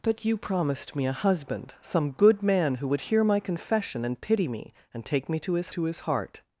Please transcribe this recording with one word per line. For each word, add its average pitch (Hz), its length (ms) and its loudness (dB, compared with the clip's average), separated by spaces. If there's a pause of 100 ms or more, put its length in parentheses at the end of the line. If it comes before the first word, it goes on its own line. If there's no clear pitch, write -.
"But 220 220 0
you 220 100 2
promised 170 600 -2
me 139 100 0
a 131 140 -2
husband; 147 600 -2
some 147 320 0
good 202 300 6
man 185 340 2
who 127 120 -6
would 139 140 0
hear 220 220 2
my 208 160 4
confession 190 640 -2
and 120 160 -2
pity 208 280 0
me, 117 260 -8 (220)
and 113 100 -8
take 139 240 -2
me 160 120 0
to 180 120 -2
his 175 160 -2
to 170 120 -4
his 165 180 -4
heart. 123 420 -4 (180)